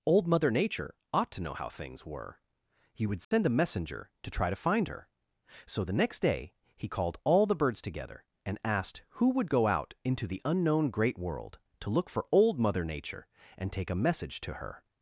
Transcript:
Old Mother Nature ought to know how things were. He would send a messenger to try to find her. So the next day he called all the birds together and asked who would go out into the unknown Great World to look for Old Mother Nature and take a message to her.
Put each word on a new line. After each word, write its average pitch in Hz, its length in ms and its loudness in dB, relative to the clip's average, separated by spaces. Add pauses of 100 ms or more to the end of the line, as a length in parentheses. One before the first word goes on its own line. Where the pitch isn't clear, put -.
Old 175 240 4
Mother 160 220 4
Nature 117 460 0 (180)
ought 202 200 0
to - 80 -8
know 76 120 -4
how 69 160 -6
things 65 380 -12
were. 64 320 -10 (520)
He - 140 -4
would 101 180 -2
send 220 240 0
a 123 100 4
messenger 87 560 -2 (120)
to - 80 -8
try 90 180 0
to 95 60 0
find 196 320 0
her. - 220 -12 (560)
So - 180 -4
the 87 80 -4
next 165 300 0
day 78 320 0 (200)
he - 140 -8
called 87 380 -2
all 180 200 6
the 202 100 0
birds 139 260 0
together 69 420 -10 (220)
and 98 180 -4
asked 104 380 -2 (200)
who 254 100 4
would 247 180 -2
go 120 180 4
out 82 280 0 (100)
into 127 200 0
the 92 200 -6
unknown 156 440 2
Great 110 300 0
World 73 400 -6 (220)
to 101 100 -6
look 147 200 0
for - 200 -4
Old 196 300 6
Mother 95 240 2
Nature 80 420 -8 (320)
and 98 140 -4
take 95 180 -4
a 90 60 0
message 98 460 -2
to 73 120 -8
her. - 300 -12 (180)